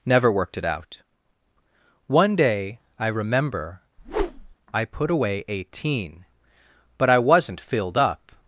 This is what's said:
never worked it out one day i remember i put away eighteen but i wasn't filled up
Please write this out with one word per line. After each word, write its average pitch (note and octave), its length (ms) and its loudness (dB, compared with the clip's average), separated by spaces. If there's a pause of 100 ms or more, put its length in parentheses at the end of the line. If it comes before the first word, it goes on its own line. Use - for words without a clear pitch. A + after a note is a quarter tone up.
never B2 300 4
worked F#2+ 240 -2
it F2 80 -6
out D#2+ 320 -8 (1080)
one F#3+ 280 4
day G#2+ 440 0 (220)
i A2+ 80 -2
remember G#2+ 720 -4 (920)
i A2 140 -2
put D3+ 240 -6
away A2 360 -2
eighteen F#2+ 800 -6 (720)
but B2+ 140 2
i B2+ 80 6
wasn't D#3 420 2
filled F#2 380 -4
up A2 360 -2 (140)